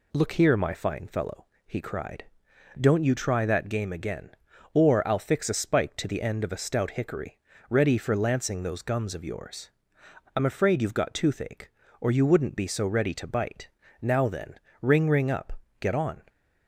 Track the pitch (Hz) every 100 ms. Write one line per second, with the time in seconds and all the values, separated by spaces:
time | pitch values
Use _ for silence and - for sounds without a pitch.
0 | _ 143 156 - 165 113 85 85 95 73
1 | - - 60 - _ _ _ 104 - 95
2 | 69 - - _ _ _ - - 135 160
3 | 147 127 - 120 110 101 101 107 101 87
4 | 104 90 - _ _ - - 147 160 113
5 | - 101 - 156 - 107 - 143 76 -
6 | 95 101 113 110 101 95 - 120 95 -
7 | 117 76 - _ _ - _ 123 147 120
8 | - 104 113 127 - 92 90 90 - 117
9 | 107 87 82 55 - - - _ _ _
10 | - - _ - 135 - 196 170 107 110
11 | - - 101 - - - - _ _ _
12 | 120 127 135 170 120 - 95 - 101 113
13 | 101 82 82 120 - - - _ _ _
14 | 117 127 127 82 - - _ _ 120 151
15 | 156 147 131 131 - - _ _ 101 131
16 | 156 80 _ _ _ _